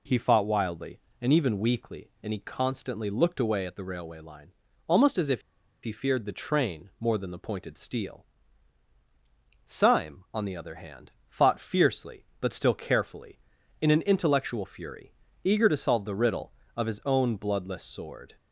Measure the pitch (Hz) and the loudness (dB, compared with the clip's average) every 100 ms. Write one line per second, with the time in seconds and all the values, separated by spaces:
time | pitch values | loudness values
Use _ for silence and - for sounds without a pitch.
0 | - 127 - 113 104 104 92 85 82 - | 0 0 4 4 4 0 0 -4 -10 -14
1 | _ _ 120 160 139 101 113 120 - 80 | _ _ 2 4 4 2 0 0 -4 -14
2 | - _ 107 107 - - 131 131 - 107 | -14 _ -6 -6 -8 -2 -2 -2 -8 -6
3 | 107 104 165 - 113 104 92 92 92 90 | -4 0 0 0 0 0 -2 -8 -8 -8
4 | 82 82 78 76 73 _ _ _ - 180 | -8 -12 -14 -18 -20 _ _ _ 0 4
5 | 269 - 147 127 _ _ _ _ 117 107 | 4 2 0 -2 _ _ _ _ -10 -4
6 | 135 131 101 92 - 147 117 80 95 _ | 0 0 -2 -10 -2 0 0 -4 -14 _
7 | 117 107 92 87 - 98 85 76 - 120 | 0 0 -2 -8 -6 -6 -8 -14 -6 -4
8 | 95 - _ _ _ _ _ _ _ _ | -4 -10 _ _ _ _ _ _ _ _
9 | _ _ _ _ _ _ - - 214 233 | _ _ _ _ _ _ -8 4 4 4
10 | 78 80 _ 110 104 90 80 82 85 67 | 0 -14 _ -4 -4 -4 -10 -12 -14 -16
11 | - _ _ - 135 - - 185 147 - | -20 _ _ 4 4 4 -2 4 4 2
12 | - - _ _ 123 - 127 - - 120 | -12 -16 _ _ -4 2 0 0 0 0
13 | - 73 65 - _ _ _ _ 151 156 | 0 -12 -16 -20 _ _ _ _ 2 4
14 | 202 196 160 139 - 117 95 - 78 50 | 4 2 4 2 0 -6 -6 -10 -12 -12
15 | - _ _ _ 185 208 220 151 - 117 | -18 _ _ _ 0 4 4 2 2 0
16 | 101 98 117 90 - _ _ - 113 107 | 0 0 0 0 -8 _ _ -4 -4 -2
17 | 143 135 127 104 104 101 92 90 - - | 0 2 2 -2 -2 -2 -4 -10 -8 -10
18 | 80 58 64 - _ | -10 -12 -18 -20 _